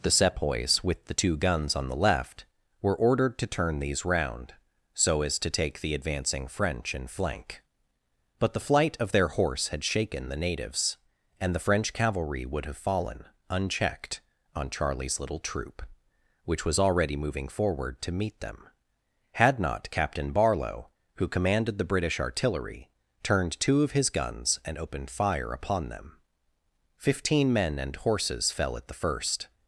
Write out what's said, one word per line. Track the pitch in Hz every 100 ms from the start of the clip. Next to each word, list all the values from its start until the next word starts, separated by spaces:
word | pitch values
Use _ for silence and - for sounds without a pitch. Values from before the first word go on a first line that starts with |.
The | 90
Sepoys | - 92 - 76 60 62 -
with | 90 -
the | -
two | - 92 76
guns | 90 82 76
on | 71 65
the | 65
left | 104 73 - - - _ _ _
were | 98
ordered | 95 113 127 131 120
to | 117
turn | - 85 73
these | 71 69
round, | 90 87 69 58 62 - _ _ _
so | - - 78
as | 73 -
to | 82
take | - 76 -
the | 80
advancing | 73 76 71 69 69 67
French | - 98 62 -
in | 67 64
flank; | - 90 53 - - _ _ _ _ _ _ _ _
but | 110
the | 107
flight | - 143 156 -
of | 113
their | 104 87
horse | - 85 64 -
had | 76
shaken | - 107 113 65 64
the | 71
natives, | 87 85 53 - - - _ _ _ _
and | 92
the | 87
French | - 104 110
cavalry | - 113 95 78 69
would | 62 73
have | 71 69
fallen, | 98 95 71 - - _ _
unchecked, | 92 95 - 95 - - - _ _ _
on | - 69
Charlie's | - 71 65 65 -
little | 71 76
troop, | - 73 - - - - _ _ _ _
which | - 80
was | 85 80
already | 98 87 76 73
moving | 73 71 67
forward | - 104 73 64 65
to | -
meet | 87 107 _
them, | 53 - - _ _ _ _ _ _
had | - 120 127
not | 80 55 -
Captain | - 78 - 71
Barlow, | 78 113 92 58 52 - _ _ -
who | 87
commanded | 92 90 107 117 101
the |
British | 87 95 82 -
artillery, | 64 - 127 82 53 55 - _ _ _
turned | - 98 87 -
two | - 139
of | 147
his | 139 131
guns | - 62 57 60 -
and | - 80
opened | 80 69 69
fire | - 101 82 58
upon | 60 - 98 65
them. | 57 - - _ _ _ _ _ _ _ _
Fifteen | - - - 151 135
men | 113 85 71
and | 67 69
horses | - 107 - 58 -
fell | - 69 58
at | -
the |
first | - 82 65 - - - _